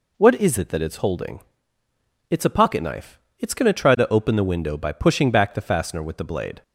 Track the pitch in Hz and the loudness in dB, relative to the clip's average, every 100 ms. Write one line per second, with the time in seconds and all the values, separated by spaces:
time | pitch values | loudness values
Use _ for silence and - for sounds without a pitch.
0 | _ _ 214 247 196 117 85 80 80 - | _ _ 4 4 0 0 -4 -2 -4 -2
1 | 104 90 - - _ _ _ _ _ _ | -4 -4 -8 -12 _ _ _ _ _ _
2 | _ _ _ 165 160 - 220 - 80 55 | _ _ _ -2 -2 2 0 0 -6 -8
3 | - _ _ _ 226 - 247 185 143 123 | -14 _ _ _ -8 0 0 2 4 4
4 | 120 110 117 110 95 87 76 76 76 - | 4 2 2 0 0 0 -2 -4 -6 0
5 | 175 - 139 113 101 - - 87 - 85 | 0 2 2 2 2 -2 -2 -4 -2 -8
6 | 78 - 78 78 50 - _ | -8 -8 -8 -6 -8 -10 _